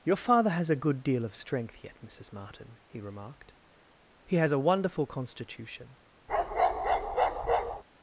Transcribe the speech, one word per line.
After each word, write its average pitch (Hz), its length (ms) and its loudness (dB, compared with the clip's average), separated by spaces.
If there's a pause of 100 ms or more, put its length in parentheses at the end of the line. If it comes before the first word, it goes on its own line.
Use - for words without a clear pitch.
"Your 175 120 4
father 233 340 4
has 165 220 0
a 156 40 6
good 135 280 0
deal 127 200 2
of 110 120 -6
strength - 480 -4
yet, - 180 -18
Missus - 320 -14
Martin," 104 540 -14
he - 120 -12
remarked. 101 540 -12 (720)
"He 185 120 2
has 156 160 4
a 139 120 2
wonderful 180 420 2
constitution. 120 880 -10 (2000)